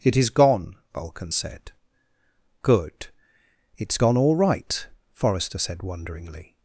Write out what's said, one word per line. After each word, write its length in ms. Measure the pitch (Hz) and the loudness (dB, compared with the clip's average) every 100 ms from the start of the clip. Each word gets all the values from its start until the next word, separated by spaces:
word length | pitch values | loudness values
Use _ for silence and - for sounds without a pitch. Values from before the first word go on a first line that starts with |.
"It 140 | 131 127 | 2 2
is 120 | 120 | 0
gone," 460 | - 139 110 82 - _ | 4 4 4 -4 -16 _
Vulcan 380 | - 82 - 82 | -12 -12 -12 -8
said. 420 | - 80 76 - _ _ _ _ _ _ _ _ _ | -8 -8 -12 -20 _ _ _ _ _ _ _ _ _
"Good." 460 | - 110 78 _ - _ _ _ _ _ _ _ | 2 2 2 _ -20 _ _ _ _ _ _ _
"It's 220 | 107 | -6
gone, 240 | - 120 123 | 2 4 4
all 180 | 139 160 | 4 4
right," 520 | 196 131 - - - - _ | 2 0 -4 -10 -10 -20 _
Forrester 440 | _ 120 92 - 95 | _ 0 0 -4 -6
said 240 | - 87 | -8 -8
wonderingly. 720 | 95 85 82 82 85 80 - _ | -10 -10 -10 -12 -12 -16 -18 _